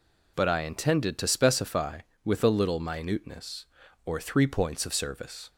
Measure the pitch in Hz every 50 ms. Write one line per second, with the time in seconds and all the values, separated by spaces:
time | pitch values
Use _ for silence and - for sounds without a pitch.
0 | _ _ _ _ _ _ _ - 95 90 85 80 78 78 80 - - 147 165 156
1 | 120 95 82 - - 92 - - 131 131 127 - 101 - - 90 76 71 76 82
2 | - _ _ _ _ 107 101 - - 113 107 101 101 92 85 82 82 80 80 80
3 | 80 90 101 - - - 104 - - - - - - _ _ - - - _ _
4 | _ - 82 - - - - 139 139 135 - - 90 80 73 - - 85 - -
5 | - 69 69 - - - - - - - _